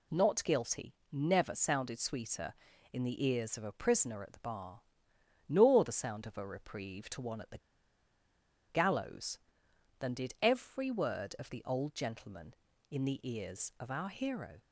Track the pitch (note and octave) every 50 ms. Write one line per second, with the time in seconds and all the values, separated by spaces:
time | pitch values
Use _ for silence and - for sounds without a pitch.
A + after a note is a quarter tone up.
0 | _ _ D#3 E3+ G3 G#3+ - - - - D#3 B2+ A#2 - - - - A#2 _ _
1 | _ _ - C#3 C#3+ E3 F#3+ F#3 E3 - - - - - D3 C#3 C3 A#2+ A#2 -
2 | - - - B2+ A2+ - - - E2 D2+ - - - - - - _ - - B2
3 | B2 B2 B2 - C#3 C3+ B2+ A#2+ A2+ A2 - A#2 G#2+ G#2 - - - A#3+ A#3+ -
4 | - B2 A2 G2+ G2 - - - - A#2+ A2+ G2+ F#2+ F#2 F#2 - _ _ _ _
5 | _ _ _ _ _ _ _ _ _ - C#3 F3+ A3+ C4 C#4 A#3 D#3 - A2+ -
6 | - A#2+ G#2+ G#2+ A2 A2+ - G#2 G2 G2 F#2 G2 - - - G#2+ F#2+ F#2+ F#2 G2
7 | - - - - B2+ A#2 A2 A2 F#2+ _ - - _ _ _ _ _ _ _ _
8 | _ _ _ _ _ _ _ _ _ _ _ _ _ _ - E3 E3+ G3 D#3+ A2+
9 | - - - G1+ - - - - _ _ _ _ _ _ _ _ _ _ _ _
10 | C#3 B2+ B2 C3+ B2+ B2+ - _ - A3+ C4 B3 - - - - C4+ C4 B3+ G#3+
11 | D#3+ A#2+ G2 F#2 G2 G2 - - B2+ - - B2 - - B2+ C3 C#3 D3+ _ -
12 | C#3+ A2+ A2 - - G#2+ G2 F2 D#2+ D#2 - _ _ _ _ _ _ _ D3+ C3+
13 | C3+ C3+ C#3 - - B2+ A#2 A2 F#2+ F2+ F#2 G2 - - _ _ B2 A#2+ C3 C#3+
14 | F3+ G3 - - C4 C4+ C4 G#3 A#2 F2 F2+ F#2 _ _